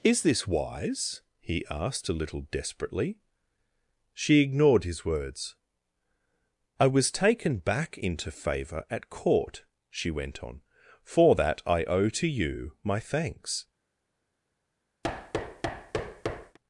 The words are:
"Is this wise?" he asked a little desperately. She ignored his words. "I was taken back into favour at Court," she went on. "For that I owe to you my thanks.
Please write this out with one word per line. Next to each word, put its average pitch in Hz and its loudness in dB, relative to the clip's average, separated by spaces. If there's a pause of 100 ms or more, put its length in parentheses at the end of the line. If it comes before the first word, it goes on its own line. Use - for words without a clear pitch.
"Is 240 4
this 143 2
wise?" 78 -4 (180)
he - -4
asked 82 -4
a 82 -2
little 73 -6
desperately. 90 -4 (960)
She 151 6
ignored 139 6
his 85 -6
words. 71 -4 (1200)
"I 135 6
was 135 2
taken 196 0
back 107 -4
into 87 -2
favour 71 -6
at - -8
Court," - -2 (280)
she - -6
went 69 -6
on. 65 -14 (400)
"For 165 6
that 76 2
I 87 2
owe 95 2
to 170 -2
you 73 -4
my 101 -4
thanks. - -6 (3000)